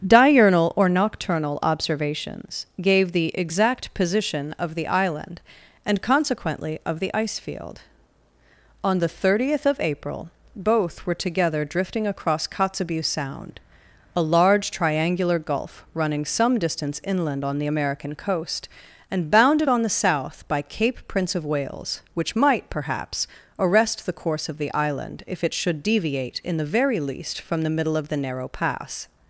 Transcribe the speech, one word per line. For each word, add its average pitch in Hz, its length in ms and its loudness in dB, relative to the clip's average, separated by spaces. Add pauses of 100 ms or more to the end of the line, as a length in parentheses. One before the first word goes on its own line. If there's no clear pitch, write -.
Diurnal 214 680 8
or 190 140 4
nocturnal 180 720 0
observations - 1040 -4 (160)
gave 190 300 4
the 170 240 2
exact 185 580 0
position 170 640 -2
of 160 160 -4
the 160 140 -4
island, 175 540 -2 (440)
and 208 160 0
consequently 208 880 0
of 160 120 -4
the 180 140 -4
ice 220 240 -4
field. - 440 -12 (1000)
On 190 140 2
the 170 120 2
thirtieth 247 580 2
of 277 120 2
April, 147 520 -4 (240)
both 202 500 0
were 175 80 0
together 165 520 0
drifting 190 420 -2
across 160 400 -2
Kotzebue 170 560 -2
Sound, 135 560 -6 (560)
a 175 80 2
large 180 480 4
triangular 175 640 0
gulf - 460 -6 (100)
running 151 320 -2
some 240 320 2
distance 160 460 -2
inland 156 420 -2
on 139 140 -2
the 147 80 -2
American 147 480 -2
coast, - 520 -4 (440)
and 180 180 -2
bounded 285 400 6
on 240 140 2
the 226 80 0
south 147 580 -2
by 147 140 0
Cape - 460 -2
Prince 185 280 -2
of 160 80 -2
Wales, - 580 -6 (140)
which 165 200 -2
might, 254 340 2
perhaps, 131 580 -6 (300)
arrest 208 480 2
the 175 80 -2
course - 360 -4
of 147 80 -8
the 151 160 -4
island 147 520 -2
if - 160 -6
it 165 120 0
should 160 280 -2
deviate 156 640 0
in 165 140 -2
the 156 80 0
very 226 340 0
least 143 400 -6
from 160 240 -2
the 156 60 0
middle 156 260 0
of 156 140 -2
the 151 80 -2
narrow 131 320 -4
pass. - 580 -6 (220)